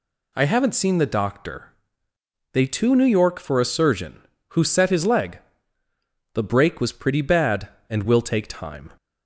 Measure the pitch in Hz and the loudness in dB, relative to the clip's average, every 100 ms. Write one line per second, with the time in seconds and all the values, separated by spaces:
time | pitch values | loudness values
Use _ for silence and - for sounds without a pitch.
0 | _ _ _ - 143 233 269 - 190 180 | _ _ _ -4 0 2 0 0 0 0
1 | 135 107 101 - - 65 - _ _ _ | 0 0 -4 -6 -14 -14 -18 _ _ _
2 | _ _ _ _ _ 131 131 - 233 262 | _ _ _ _ _ -2 -2 0 2 2
3 | 262 196 180 180 - 131 123 - 160 95 | 4 4 2 0 -2 -2 0 0 0 0
4 | 78 52 _ _ _ 165 160 - 185 180 | -6 -16 _ _ _ -2 0 2 2 0
5 | 185 233 92 - _ _ _ _ _ _ | 0 -2 -4 -12 _ _ _ _ _ _
6 | _ _ _ - 101 120 160 - 120 - | _ _ _ -6 0 2 2 0 -6 -2
7 | 139 143 139 175 139 101 95 _ _ 107 | -2 -2 2 2 2 -2 -6 _ _ -4
8 | 101 120 117 110 - - 80 73 73 - | 2 2 2 -4 -4 -12 -12 -14 -18 -20
9 | _ _ | _ _